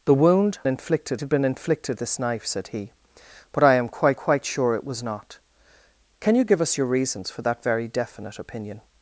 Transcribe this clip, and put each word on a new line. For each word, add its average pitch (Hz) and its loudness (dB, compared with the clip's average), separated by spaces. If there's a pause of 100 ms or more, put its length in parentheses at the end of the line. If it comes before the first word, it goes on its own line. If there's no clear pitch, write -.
"The 147 6
wound 185 4 (100)
inflicted 131 -2
have 139 -8
been 139 2
inflicted 131 -2
this - -6
knife," 120 -4
said - -6
he, 104 -10 (580)
"but 143 2
I 139 8
am 123 0
quite - 0
quite 143 0
sure 123 0
it - -6
was 120 -8
not." 110 -10 (800)
"Can 220 2
you 254 4
give 196 2
us - 0
your 135 0
reasons 127 -2
for - -12
that 120 -2
very 117 0
definite 113 -8
opinion?" 107 -10 (200)